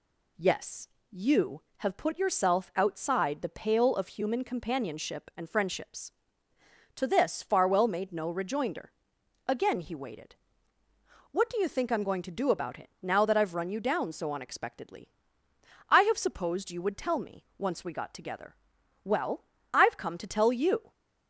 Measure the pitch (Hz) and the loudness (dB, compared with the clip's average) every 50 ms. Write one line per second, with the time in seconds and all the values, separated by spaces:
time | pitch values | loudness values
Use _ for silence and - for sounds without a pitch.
0 | _ _ _ _ _ _ _ - 160 180 - - - - - - - _ _ _ | _ _ _ _ _ _ _ 0 2 2 2 2 -4 -12 -14 -16 -18 _ _ _
1 | _ _ - 180 190 254 302 233 160 113 127 156 _ _ _ _ - 196 190 - | _ _ -14 -4 2 4 4 4 4 2 -4 -12 _ _ _ _ -4 -4 -4 -2
2 | - 311 311 - 381 381 - - - 185 175 185 185 - _ 196 196 214 - - | -4 -4 -2 0 -2 -2 0 2 2 2 2 2 0 -2 _ 2 2 2 0 -4
3 | - - 262 202 170 147 151 156 175 170 _ - - 220 214 226 240 262 - - | -2 0 2 2 2 0 -2 -4 -6 -8 _ -6 0 0 4 4 4 4 2 0
4 | 190 - - - 214 214 226 247 254 - 254 240 - 214 247 269 233 175 147 156 | -4 -6 -6 -4 -2 -2 -2 -4 -4 -6 -6 -6 -4 -2 -2 -2 -2 -4 -4 -6
5 | - - 156 147 _ - _ - 170 160 - 214 202 185 - - - _ - - | -8 -8 -8 -10 _ -12 _ -12 -12 -2 0 0 0 0 -4 -8 -10 _ -14 -16
6 | - - _ _ _ _ _ _ _ _ _ _ _ _ _ _ _ _ _ - | -16 -16 _ _ _ _ _ _ _ _ _ _ _ _ _ _ _ _ _ -4
7 | 262 233 370 359 165 165 - - - _ 214 190 185 185 196 196 233 233 185 170 | -2 4 4 4 4 4 0 -10 -2 _ 4 4 4 6 6 4 4 4 2 -2
8 | 190 190 180 160 160 170 170 185 196 185 247 285 269 208 151 - - - _ _ | -6 -6 -6 -4 -4 -4 -4 -4 -4 -2 -2 -2 -2 -2 -4 -8 -12 -16 _ _
9 | _ _ _ _ _ _ _ _ _ - 269 247 392 415 - 180 156 151 170 135 | _ _ _ _ _ _ _ _ _ -2 -2 2 2 0 0 0 -4 -8 -10 -10
10 | 135 123 117 - - - - _ _ _ _ _ _ _ _ _ _ _ _ _ | -10 -12 -12 -14 -18 -20 -20 _ _ _ _ _ _ _ _ _ _ _ _ _
11 | _ _ - - _ _ - 302 466 466 - 453 381 311 - 262 254 233 240 214 | _ _ -20 -20 _ _ 0 0 2 2 2 0 0 0 2 0 0 2 0 0
12 | 202 190 190 180 175 190 170 175 269 285 202 151 139 120 - - - _ _ _ | 2 0 -2 -2 -4 -6 -6 -2 2 2 2 2 0 -8 -8 -12 -18 _ _ _
13 | - 185 180 202 214 208 214 214 214 185 170 175 170 180 202 226 202 247 302 359 | -2 2 4 4 4 4 4 2 2 2 0 -4 -4 -4 -6 -4 -2 -2 -2 0
14 | 262 165 156 - 170 151 143 139 127 - - - - 117 _ - 131 - 95 - | -2 -4 -6 -6 -4 -4 -4 -6 -8 -10 -10 -10 -10 -10 _ -12 -16 -14 -14 -18
15 | 113 _ _ _ _ _ _ _ _ _ _ _ _ _ - - - _ 285 349 | -18 _ _ _ _ _ _ _ _ _ _ _ _ _ -20 -20 0 _ 6 6
16 | 403 427 440 - - 370 - - 180 170 175 196 202 - 175 175 170 202 202 - | 6 6 2 0 -2 -4 -4 -2 -4 -2 -2 -4 -6 -8 -8 -4 -4 -4 -4 -4
17 | - 349 339 269 165 - - - _ _ _ - 190 185 170 - - 180 151 147 | -2 -2 -2 -2 -2 -8 -14 -20 _ _ _ -6 -4 -4 -4 -4 -8 -8 -6 -6
18 | 110 - - - 160 143 113 - - - _ _ _ _ _ _ _ _ _ _ | -8 -8 -10 -12 -10 -10 -10 -10 -12 -18 _ _ _ _ _ _ _ _ _ _
19 | _ 190 208 160 131 147 247 - _ _ _ _ _ _ - 269 359 466 - - | _ -2 -2 -2 0 -4 -6 -6 _ _ _ _ _ _ 4 4 4 4 4 -2
20 | - 175 170 175 - 190 - 214 214 240 254 233 277 359 359 - - - _ _ | -6 -6 -6 -6 -10 -6 0 2 2 2 2 2 0 0 0 0 -4 -12 _ _
21 | _ _ _ _ _ | _ _ _ _ _